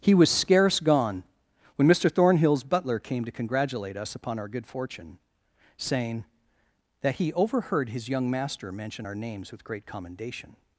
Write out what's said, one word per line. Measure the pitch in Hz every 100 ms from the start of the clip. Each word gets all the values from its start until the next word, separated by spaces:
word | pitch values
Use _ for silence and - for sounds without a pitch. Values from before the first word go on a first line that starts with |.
He | -
was | 190 156
scarce | - - 190 196 -
gone, | 156 147 113 92 - _ _ _ _
when | - 143
Mister | 175 165
Thornhill's | 185 180 175 160 143
butler | 131 180 175 113
came | - 123
to | 117
congratulate | - 113 131 139 123 98
us | 98 107
upon | - - 113
our | 104
good | 120
fortune, | 117 131 127 - 82 90 _ _ _ _ _ -
saying, | - 131 117 113 - _ _ _ _ _ _ _
that | 139
he | 127 160
overheard | 170 220 262 - 170 120
his | 120 113
young | 131 127
master | 127 139 - 98
mention | 98 107 - 101
our | 101
names | 117 104 90
with | 113
great | - 107 -
commendation. | 104 87 90 117 - 76 - _